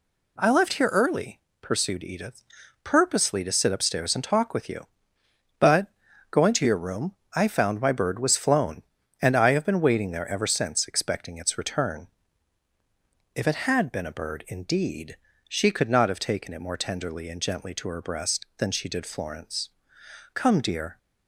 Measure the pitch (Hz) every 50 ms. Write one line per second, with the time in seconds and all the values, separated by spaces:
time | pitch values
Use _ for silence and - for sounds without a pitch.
0 | _ _ _ _ _ _ _ - 190 214 254 320 381 - - - 277 - - 190
1 | 240 339 320 95 87 - - _ _ _ _ _ - - 113 - - - 95 90
2 | 87 87 92 87 90 - - - _ _ - - - - _ _ _ - - 302
3 | 359 359 - - - - - 98 90 92 92 - - 101 95 - - - - 87
4 | 82 85 - 135 127 - 208 220 233 - - 110 - - - - - _ _ _
5 | _ _ _ _ _ _ _ _ _ _ _ _ - 147 151 180 202 _ _ _
6 | _ _ - - _ _ - 147 160 202 233 - 147 117 107 87 85 92 92 101
7 | 143 190 - _ _ _ - 160 202 214 - - 110 101 107 104 123 139 135 123
8 | 95 90 92 107 127 131 - - - 139 143 151 123 82 76 - _ _ _ _
9 | _ _ _ _ - 131 127 123 113 123 139 147 147 - 196 180 160 139 117 110
10 | 104 92 85 85 85 - 101 98 107 - - - - 80 78 - - - - -
11 | - - 87 - - - 85 82 85 - - - - - - - 139 101 78 76
12 | 87 - _ _ _ _ _ _ _ _ _ _ _ _ _ _ _ _ _ _
13 | _ _ _ _ _ _ _ - 120 151 151 - - - 262 254 202 127 - 101
14 | 87 80 76 - 82 78 78 76 - - - 92 90 - 165 190 185 113 76 78
15 | 80 78 - _ _ _ _ _ _ _ - - - 208 202 - - 107 123 123
16 | 117 98 95 - - - 107 98 - - 85 78 87 90 90 - - - 95 90
17 | 90 87 80 85 82 82 85 87 - - 92 85 - 92 87 - - 95 85 85
18 | - - 85 80 87 - - - - _ _ - 113 98 95 - - 90 92 90
19 | 82 - - - 80 78 76 80 - _ - - - - _ _ _ _ _ -
20 | - - - - - _ _ - - 262 220 156 117 - 85 80 78 87 - _
21 | _ _ _ _ _